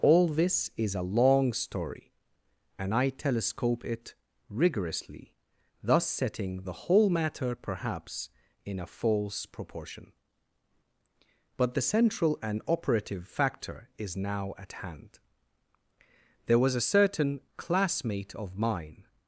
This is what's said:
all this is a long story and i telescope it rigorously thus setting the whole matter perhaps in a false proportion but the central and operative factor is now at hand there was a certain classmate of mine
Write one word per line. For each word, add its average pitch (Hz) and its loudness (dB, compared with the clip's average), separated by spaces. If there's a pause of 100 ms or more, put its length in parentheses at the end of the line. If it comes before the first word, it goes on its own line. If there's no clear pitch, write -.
all 170 6
this 160 0
is 104 0
a 92 -2
long 123 4
story - -6 (680)
and 95 -2
i 131 2
telescope 120 0
it - -6 (340)
rigorously 101 -2 (480)
thus 131 2
setting 95 -4
the 92 -8
whole 202 6
matter 156 0
perhaps 98 -6 (360)
in 98 -4
a 90 -4
false 104 -2
proportion - -12 (1400)
but 123 0
the 135 2
central 208 2
and 107 -4
operative 110 0
factor - -4
is 95 -6
now 98 -4
at 104 -14
hand 82 -12 (1300)
there 120 6
was 127 2
a 117 -2
certain 165 2 (160)
classmate 127 -2
of 95 -8
mine 95 -4 (200)